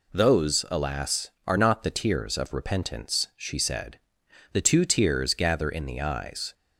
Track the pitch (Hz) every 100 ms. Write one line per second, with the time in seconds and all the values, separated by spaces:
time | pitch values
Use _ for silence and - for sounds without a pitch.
0 | _ 90 113 113 78 73 - 82 71 71
1 | 69 - - _ - 95 110 110 80 -
2 | 113 78 53 - 67 67 - 95 - 57
3 | - - - _ - - - 67 - -
4 | _ _ _ - _ 101 - 160 180 -
5 | 95 65 67 - 85 82 76 80 69 62
6 | 73 62 50 - - _ _